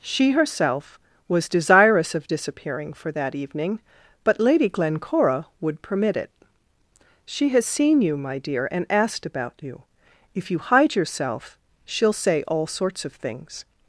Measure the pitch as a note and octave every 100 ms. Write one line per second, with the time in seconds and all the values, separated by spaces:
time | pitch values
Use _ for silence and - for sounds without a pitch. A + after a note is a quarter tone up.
0 | - - C4+ C4+ D4+ - D3 C3 - -
1 | _ _ _ F3 - F3+ D#3 F#3+ A3 G3+
2 | D#3+ E3 - D#3 - - D3+ C3+ D3+ -
3 | E3 D3+ C3+ C#3 C#3 D3+ E3+ A3 _ _
4 | _ _ - G#3 A#3 D#4 A3 - D#3+ D#3
5 | - D#4+ F#3 C3 D#3+ _ D#3 D3+ - G3
6 | G#3+ C3+ D#2 _ _ _ _ _ _ _
7 | _ _ - - C#4+ B3 A3+ - D4 D4+
8 | F3+ C#3+ C#3 C3+ D3 C3 C3+ F3+ - G#3
9 | A3 - D#3 C3 A#2+ _ D#3 - _ _
10 | _ _ _ G3 - E3+ - B3+ D4+ G#3
11 | D#3+ - C3+ A2+ - _ _ _ - -
12 | A3 G#3 G3+ D#3 - D#3+ D#3+ - F#3+ F#3
13 | C#3+ - B2+ A#2+ D#3 - - _